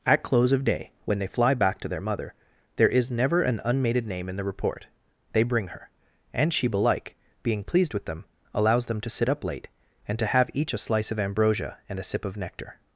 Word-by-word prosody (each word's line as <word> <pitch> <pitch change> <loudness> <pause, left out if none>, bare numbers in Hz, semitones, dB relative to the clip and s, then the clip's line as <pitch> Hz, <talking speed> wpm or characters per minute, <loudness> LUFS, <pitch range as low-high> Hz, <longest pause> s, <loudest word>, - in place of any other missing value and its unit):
At - - +5
close 125 +1 +4
of 135 0 +3
day, - - -1
when 105 -1 0
they 100 - -2
fly 120 +6 +3
back 95 -8 +2
to - - -6
their - - -5
mother, - - -4 0.4
there - - +7
is 125 0 +2
never 135 +9 +2
an 125 -6 0
unmated 120 -1 +1
name 90 -2 -5
in 95 - -6
the 100 - -4
report 100 -1 -4 0.5
they 110 - +5
bring 115 -4 0
her; - - -14 0.4
and 150 +7 +2
she, 130 -6 +3
belike, 105 -3 0 0.3
being 110 -3 -1
pleased 175 - +2
with 105 - -4
them, 80 0 -7 0.3
allows 110 +4 +3
them 115 -2 -2
to 115 +1 -5
sit 120 +1 +2
up 145 +1 -1
late, - - -5 0.4
and 105 - -2
to 115 - 0
have 125 +4 +4
each 150 +4 -1
a - - -2
slice 110 -1 0
of 110 - -3
ambrosia 105 +2 +1
and 95 -2 -6
a - - -6
sip - - -3
of 95 - -5
nectar. 95 -4 -9
115 Hz, 225 wpm, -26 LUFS, 105-125 Hz, 0.5 s, there